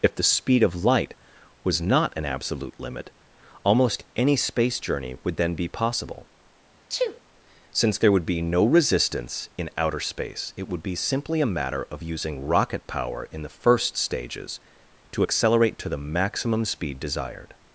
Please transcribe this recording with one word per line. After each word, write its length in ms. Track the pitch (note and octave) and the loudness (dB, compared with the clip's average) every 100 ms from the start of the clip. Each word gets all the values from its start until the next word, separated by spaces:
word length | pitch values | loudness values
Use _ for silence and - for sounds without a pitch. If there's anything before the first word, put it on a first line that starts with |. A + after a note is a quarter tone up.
If 140 | G2+ | 2
the 80 | - | 2
speed 400 | - - - B2+ | 0 0 2 4
of 200 | G#2 F2 | 4 2
light 300 | G2+ B2+ C#2 - - - - _ | 2 2 0 -10 -20 -20 -20 _
was 180 | F#2 E2 | -2 0
not 320 | E2+ C#3 E3 | 2 2 2
an 100 | D#2 | -4
absolute 540 | D2+ C2+ - D2 C2 - | -4 -4 -4 -6 -8 -10
limit, 320 | B1+ B1+ - _ _ _ - - | -10 -10 -12 _ _ _ -20 -2
almost 400 | G2 A#2 B2 - - | 4 6 4 0 -6
any 200 | - C3 | 0 2
space 440 | C#3+ - - B2 - | 2 0 0 0 -2
journey 380 | - D2 B1+ B1+ | -4 -4 -4 -4
would 120 | - E2 | -4 0
then 180 | E2+ | 0
be 140 | E2 F2 | 0 -4
possible. 600 | - A2+ B2 - - - _ _ _ _ _ _ - A#4+ - _ _ _ - _ | -2 -2 -2 -8 -12 -14 _ _ _ _ _ _ -4 -4 -4 _ _ _ -20 _
Since 260 | - A2 G2+ | 0 0 4
there 140 | A2 | 4
would 140 | G2 E2 | 4 2
be 160 | E2+ | -2
no 240 | E2+ F2 A2 | 2 4 6
resistance 840 | E3 C#3 F2 - C2+ B1 - - - | 4 4 2 0 -2 -6 -10 -10 -8
in 140 | D#2+ - | -6 -2
outer 220 | D#2+ D2+ | -2 -2
space, 520 | - - A#1 - - - | -6 -6 -8 -8 -12 -10
it 120 | F#2 | -6
would 140 | F2 | -6
be 140 | F#2+ F2 | -4 -6
simply 440 | - C3+ C#3+ D#3+ | -2 -4 -2 0
a 60 | C3+ | 0
matter 400 | E2+ C2+ C2+ B1+ | 0 -2 -4 -6
of 100 | D2+ | -8
using 460 | D#2+ E2 D#2+ C#2 C#2 | -6 -4 -4 -4 2
rocket 400 | F2 A#2 - - | 2 2 -4 -6
power 420 | C#2 B1 A#1+ A#1 | -6 -4 -6 -8
in 120 | D#2 | -8
the 80 | D2+ | -10
first 480 | - A#2+ A#2+ - - | 0 4 4 2 -4
stages 600 | - C2+ A#1+ - F#2 - _ _ _ _ _ | -4 -4 -6 -10 -10 -12 _ _ _ _ _
to 100 | - | 0
accelerate 580 | F#2+ - A2 A#2 A2+ - | 0 2 4 6 4 2
to 100 | F#2 | -6
the 80 | D2+ | -4
maximum 640 | D2 E2 G2 - A#2 A2+ | -2 0 -2 -2 -2 0
speed 360 | A2 - D#2 C2+ | -2 -2 -6 -4
desired. 560 | D2+ C#2+ C2 G#1+ - - _ | -4 -4 -6 -10 -16 -20 _